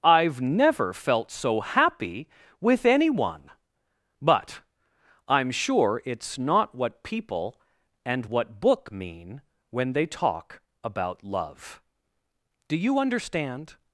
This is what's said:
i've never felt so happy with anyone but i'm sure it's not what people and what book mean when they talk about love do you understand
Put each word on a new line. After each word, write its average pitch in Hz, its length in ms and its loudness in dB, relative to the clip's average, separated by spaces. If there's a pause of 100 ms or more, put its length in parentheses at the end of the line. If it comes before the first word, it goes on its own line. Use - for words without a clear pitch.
i've 165 380 6
never 143 520 2
felt 117 380 0
so 113 300 -2
happy 131 640 -2 (320)
with 240 260 2
anyone 196 640 2 (720)
but 143 400 0 (640)
i'm 131 240 2
sure 123 540 0
it's - 320 -10
not 165 380 0
what 123 280 -6
people 110 560 -8 (460)
and 123 200 -4
what 113 340 -4
book 247 320 0
mean 95 500 -12 (280)
when 127 220 -4
they 147 140 0
talk - 560 -6 (220)
about 98 400 -6
love 92 580 -8 (840)
do 151 80 -2
you 240 220 0
understand 160 760 -4 (180)